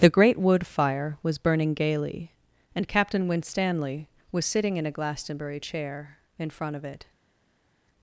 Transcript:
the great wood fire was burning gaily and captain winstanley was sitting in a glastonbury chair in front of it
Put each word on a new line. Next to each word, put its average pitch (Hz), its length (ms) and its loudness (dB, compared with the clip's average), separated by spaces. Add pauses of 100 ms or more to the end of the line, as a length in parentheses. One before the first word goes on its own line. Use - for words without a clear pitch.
the 170 80 10
great 214 300 6
wood 185 260 4
fire 143 560 -2
was 156 160 -2
burning 156 380 2
gaily 151 560 -4 (420)
and 202 140 -4
captain 202 400 0
winstanley 165 800 -2 (220)
was 170 160 -2
sitting 208 300 0
in 156 100 -2
a 147 40 -2
glastonbury 147 680 -6
chair 147 640 -8 (180)
in 156 140 -6
front 151 260 -6
of 143 80 -10
it 143 200 -12 (960)